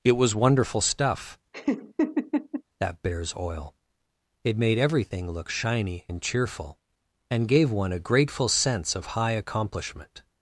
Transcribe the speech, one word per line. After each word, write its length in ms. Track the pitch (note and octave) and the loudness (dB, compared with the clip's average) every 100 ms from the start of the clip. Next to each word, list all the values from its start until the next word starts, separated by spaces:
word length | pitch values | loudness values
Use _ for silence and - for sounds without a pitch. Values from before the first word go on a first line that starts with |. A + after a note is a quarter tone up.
It 100 | B2+ | 4
was 200 | A#2+ B2 | 4 4
wonderful 480 | G#2+ B2+ C3+ A2+ A2 | 4 6 6 4 0
stuff, 560 | - - C#3 - - - _ - - A#3+ - - D#4 D4+ - C#4+ - C#4 _ _ | 0 0 0 -2 -8 -18 _ -4 -2 -2 -4 -2 0 0 -2 -4 -4 -12 _ _
that 240 | F#2 E2+ | -8 -4
bear's 320 | F#2 E2+ E2+ F#2 | -4 -2 -6 -6
oil. 380 | F2 E2 D#2 _ _ _ _ _ _ _ | -6 -6 -10 _ _ _ _ _ _ _
It 120 | A#2+ A2 | -2 2
made 220 | A2+ A2+ | 2 4
everything 540 | D3 D#3 G2+ F#2 F2+ | 2 2 0 -6 -6
look 180 | E2+ - | -8 -6
shiny 540 | - A#2 A#2 G2 F2 - | -4 -2 0 -2 -6 -8
and 140 | E2+ | -8
cheerful, 560 | - B2 B2 - D2+ - _ _ _ _ _ | -4 -2 -2 -6 -12 -14 _ _ _ _ _
and 200 | A#2 A2+ | -2 4
gave 240 | C#3+ D3 | 4 4
one 200 | G#2 F#2+ | 2 0
a 80 | F2+ | -2
grateful 480 | - B2 D3 - B2 | 2 4 4 0 0
sense 460 | - C3+ A2+ - | 2 2 0 -2
of 240 | - - A2+ | -6 -6 -2
high 140 | A2+ | 0
accomplishment. 920 | A2+ - A2+ G#2+ F2+ - D2 - - _ _ | -2 -2 -2 -2 -4 -8 -12 -18 -20 _ _